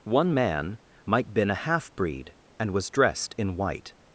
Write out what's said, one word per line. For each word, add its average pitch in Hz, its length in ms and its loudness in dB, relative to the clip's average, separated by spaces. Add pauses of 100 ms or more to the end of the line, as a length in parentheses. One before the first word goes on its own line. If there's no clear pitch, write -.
One 147 320 2
man 98 460 0 (260)
might 107 280 0
been 101 160 2
a 101 60 2
half 160 400 -4
breed 73 400 -4 (240)
and 107 120 -2
was 95 180 0
dressed - 480 2
in 98 180 -2
white. 90 400 -4 (180)